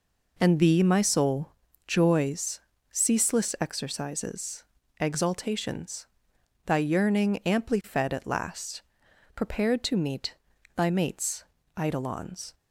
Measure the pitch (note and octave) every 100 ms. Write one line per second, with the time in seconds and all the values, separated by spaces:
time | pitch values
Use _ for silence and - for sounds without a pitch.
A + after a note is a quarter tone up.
0 | _ _ _ _ F3+ D#3+ E3+ E3 F#3 F#3
1 | G#3 - C#3 C3+ D#3+ _ _ _ - F3
2 | E3+ E3 C#3 D#3 - - _ _ _ -
3 | - A3+ - A#3+ - - D#3+ - C#3 -
4 | C#3+ D3 - - - - _ _ _ _
5 | D#3 D3+ F3 F3+ - G#3+ - - E3+ -
6 | - _ _ _ _ _ - D#3 D3+ E3+
7 | G#3 G#3 G3+ G3+ E3+ A3 A3+ A3 - -
8 | C3+ C3+ - - - - - - _ _
9 | _ _ _ - A3+ - G#3+ A#3+ - G#3+
10 | D3 C3+ - - _ _ _ - E3+ F#3
11 | E3 - - - _ _ _ - D#3 C#3+
12 | B2+ D#2+ - F#3 - _ _